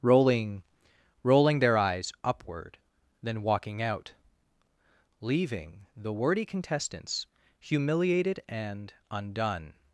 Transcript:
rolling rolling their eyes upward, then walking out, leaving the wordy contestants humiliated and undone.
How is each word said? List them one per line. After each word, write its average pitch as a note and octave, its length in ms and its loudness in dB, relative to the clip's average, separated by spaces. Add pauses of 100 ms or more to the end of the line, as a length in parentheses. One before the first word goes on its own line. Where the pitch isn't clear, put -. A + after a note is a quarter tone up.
rolling A#2+ 600 4 (580)
rolling C#3+ 380 6
their A#2+ 180 4
eyes F#2 340 0 (120)
upward, - 540 -6 (440)
then A2 200 -6
walking G#2+ 400 -2
out, A2 320 -6 (1040)
leaving G#2 760 -4
the G#2+ 200 -8
wordy E3+ 320 -2
contestants - 800 -6 (340)
humiliated F3 880 0
and G#2 460 -10 (180)
undone. G2+ 640 -4 (200)